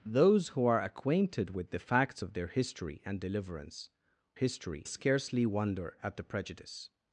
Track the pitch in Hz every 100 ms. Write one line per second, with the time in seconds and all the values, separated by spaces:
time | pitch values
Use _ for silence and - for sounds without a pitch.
0 | 110 120 185 214 165 143 120 113 98 -
1 | 135 175 190 - 90 95 85 87 - 123
2 | 135 - 90 90 87 131 127 - 82 73
3 | - 98 92 104 90 82 71 - - _
4 | _ _ _ - 131 - 95 73 - -
5 | 139 135 - 123 117 104 104 95 85 -
6 | 104 - 95 104 92 90 - - - _
7 | _